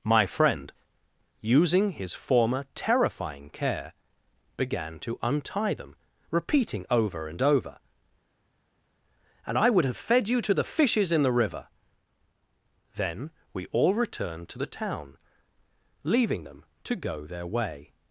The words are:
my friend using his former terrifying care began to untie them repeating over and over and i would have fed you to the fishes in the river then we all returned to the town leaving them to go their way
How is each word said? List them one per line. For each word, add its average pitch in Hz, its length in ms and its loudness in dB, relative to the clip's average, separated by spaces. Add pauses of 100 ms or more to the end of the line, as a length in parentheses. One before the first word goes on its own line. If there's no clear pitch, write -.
my 110 220 6
friend 92 460 0 (680)
using 165 500 4
his 95 240 -6
former 123 580 2
terrifying 92 760 -2
care 85 440 -4 (640)
began 87 420 -4
to - 220 -6
untie 151 540 -2
them 69 200 -16 (360)
repeating 160 580 0
over 92 380 0
and 80 120 -10
over 123 380 2 (1700)
and 117 140 0
i 214 100 4
would 190 160 4
have 123 120 0
fed 233 320 2
you 247 140 2
to - 120 2
the 147 100 2
fishes 214 460 2
in 156 120 4
the 131 100 4
river 101 340 0 (1300)
then 98 360 -6 (220)
we 92 200 -6
all 151 220 4
returned 107 560 -4
to - 80 -12
the 127 140 -6
town 85 460 -8 (880)
leaving 156 400 0
them 71 200 -16 (200)
to 240 100 -2
go 80 320 -6
their 87 220 -8
way 87 440 -4 (180)